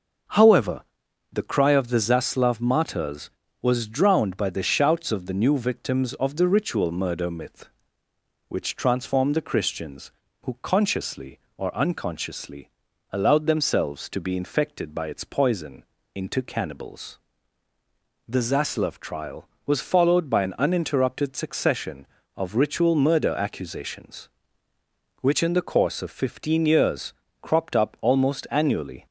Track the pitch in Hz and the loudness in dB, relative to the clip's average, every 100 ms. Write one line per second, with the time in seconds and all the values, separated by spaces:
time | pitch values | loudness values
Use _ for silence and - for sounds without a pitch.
0 | _ _ _ - 220 175 101 76 _ _ | _ _ _ 6 8 8 2 -6 _ _
1 | _ _ _ - - - 139 143 120 120 | _ _ _ -6 -2 2 4 4 2 -2
2 | 107 123 - - 123 110 120 135 160 92 | 2 0 0 0 0 0 0 0 0 -4
3 | 76 73 - _ _ _ 123 120 107 117 | -4 -8 -14 _ _ _ 0 0 -2 2
4 | 202 175 104 92 98 92 - - 143 165 | 4 4 2 0 -2 -2 -2 2 2 2
5 | - 104 90 95 120 147 117 123 - 131 | -2 -4 -2 0 2 2 -2 -4 -2 -2
6 | 127 - 135 147 180 202 - 110 85 87 | -2 -2 -4 0 2 2 0 0 0 0
7 | 92 85 87 85 78 - - _ _ _ | -2 -2 -4 -4 -10 -14 -20 _ _ _
8 | _ _ _ _ _ 95 - - 127 123 | _ _ _ _ _ -6 -6 -2 0 0
9 | - 135 135 151 - 113 - - 76 69 | 0 0 2 -2 0 0 0 -4 -10 -10
10 | - _ _ _ - 123 - 196 208 90 | -18 _ _ _ -10 -8 2 2 2 -2
11 | - - 67 - _ - 95 98 156 - | -6 -10 -12 -16 _ -6 -4 0 -2 -2
12 | 92 78 - - - 71 - _ _ _ | -6 -6 -8 -10 -12 -14 -16 _ _ _
13 | _ 101 104 151 156 156 - 101 78 71 | _ 0 4 4 2 0 2 0 0 -4
14 | - 98 90 92 90 - 147 - 80 78 | -8 -6 -2 -4 -2 -2 -2 -6 -8 -6
15 | 80 71 - - 131 104 73 64 _ _ | -8 -8 -6 0 2 0 -6 -14 _ _
16 | _ 98 92 - 127 - 85 69 64 - | _ -8 -4 -4 -4 -6 -4 -8 -12 -12
17 | - - _ _ _ _ _ _ _ _ | -16 -16 _ _ _ _ _ _ _ _
18 | _ _ - 127 117 135 147 - 90 - | _ _ -2 -2 0 0 0 -2 -2 -4
19 | - 78 76 71 - _ - 143 - 185 | -10 -8 -8 -12 -16 _ -2 -2 2 4
20 | 170 175 151 110 95 - 151 180 165 135 | 4 4 2 0 0 0 0 0 0 0
21 | 127 - 143 - 156 - 165 123 - 69 | 0 0 -6 -4 -8 -2 0 0 -6 -12
22 | 69 _ _ - 92 107 147 - 170 160 | -18 _ _ -6 -2 0 0 2 2 4
23 | 139 165 98 78 104 - 87 78 71 - | 2 2 0 0 -4 -4 -8 -8 -10 -12
24 | - - - _ _ _ _ _ _ _ | -16 -18 -18 _ _ _ _ _ _ _
25 | _ _ 131 147 170 175 - 117 90 - | _ _ 0 2 0 0 2 2 2 0
26 | 90 - 127 - - 160 160 156 107 71 | -8 -4 -6 -4 0 2 4 4 4 0
27 | - _ _ _ - 160 160 117 107 _ | -10 _ _ _ 0 0 2 0 0 _
28 | 117 135 135 123 - 135 156 98 69 64 | 2 4 2 -2 -4 0 2 0 -4 -12
29 | _ | _